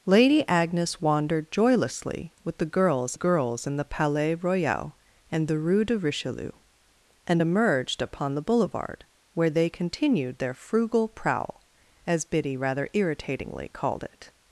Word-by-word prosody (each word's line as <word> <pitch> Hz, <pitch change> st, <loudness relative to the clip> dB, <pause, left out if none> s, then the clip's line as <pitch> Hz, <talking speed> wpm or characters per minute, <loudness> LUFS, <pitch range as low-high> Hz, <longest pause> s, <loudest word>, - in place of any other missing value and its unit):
Lady 260 Hz, +10 st, +7 dB
Agnes 170 Hz, 0 st, +1 dB
wandered 155 Hz, 0 st, +1 dB
joylessly 210 Hz, -6 st, +1 dB
with 165 Hz, 0 st, -6 dB
the 175 Hz, -, -1 dB
girls 155 Hz, -7 st, +1 dB
girls 140 Hz, -8 st, 0 dB
in 140 Hz, -, -3 dB
the 145 Hz, -, -2 dB
Palais 150 Hz, +2 st, 0 dB
Royal 170 Hz, -4 st, -1 dB, 0.3 s
and 160 Hz, -1 st, 0 dB
the 155 Hz, -1 st, 0 dB
Rue 180 Hz, +7 st, +3 dB
de 235 Hz, +1 st, +1 dB
Richelieu, 150 Hz, -9 st, -4 dB, 0.7 s
and 170 Hz, -1 st, +3 dB
emerged 170 Hz, -, +2 dB
upon 140 Hz, -1 st, -4 dB
the 150 Hz, -, -3 dB
Boulevard, 230 Hz, +7 st, -1 dB, 0.3 s
where 165 Hz, -2 st, +2 dB
they 165 Hz, +1 st, +2 dB
continued 175 Hz, -, -1 dB
their 130 Hz, -1 st, -3 dB
frugal 225 Hz, -, 0 dB
prowl, -, -, -3 dB, 0.4 s
as 170 Hz, -3 st, +1 dB
Biddy 150 Hz, -5 st, -2 dB
rather 135 Hz, +1 st, -2 dB
irritatingly 155 Hz, -, -3 dB
called -, -, -3 dB
it. -, -, -15 dB
165 Hz, 140 wpm, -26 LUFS, 150-190 Hz, 0.7 s, Lady